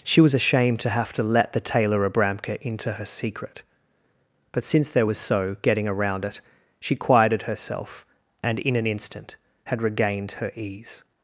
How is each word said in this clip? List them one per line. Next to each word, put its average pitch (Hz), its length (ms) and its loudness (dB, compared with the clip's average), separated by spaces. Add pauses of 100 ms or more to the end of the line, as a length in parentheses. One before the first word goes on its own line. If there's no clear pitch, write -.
She - 180 4
was 151 120 8
ashamed 123 480 2
to 123 80 -2
have 110 240 -2
to 123 100 -2
let 113 300 2
the 113 80 0
tailor 104 480 0
Abramka 101 520 0
into 113 320 -6
her 104 120 -10
secret, - 560 -8 (880)
but 123 140 -2
since 151 240 2
there 117 160 4
was 107 140 0
so 98 440 0
getting 107 280 2
around 98 340 -2
it, 101 160 -8 (400)
she - 160 -2
quieted 113 460 4
herself - 640 -8 (360)
and 113 180 0
in 123 180 0
an 110 80 0
instant 104 500 -6 (300)
had 113 160 -2
regained 104 520 -2
her 101 220 -8
ease. 104 480 -12 (200)